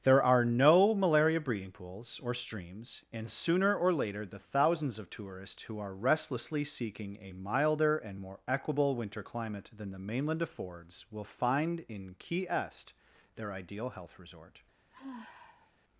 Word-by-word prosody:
There 135 +1 +8
are 125 -1 +7
no 155 - +7
malaria 160 -4 +5
breeding 110 -11 -4
pools 95 +5 -10
or 120 0 -2
streams, 110 -2 -7
and 115 0 -7
sooner 190 - +3
or 180 0 +3
later 105 -8 -2
the 95 - -13
thousands 145 -4 +2
of 105 -5 -11
tourists 95 -1 -10
who 110 - -8
are 100 -2 -7
restlessly 135 +5 0
seeking 110 -7 -6
a 95 -1 -13
milder 150 +11 +2
and 100 -3 -11
more 95 0 -12
equable 140 +1 +1
winter 110 -3 -6
climate 110 -2 -7
than 105 -2 -8
the 95 - -11
mainland 135 - -2
affords 85 - -7
will 105 -1 -8
find 145 +10 0
in 95 -4 -11
Key 180 +2 -4
"est - - -4 0.4
their 105 -2 -7
ideal 100 +6 -7
health - - -14
resort. - - -18
120 Hz, 150 wpm, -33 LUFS, 100-150 Hz, 0.4 s, There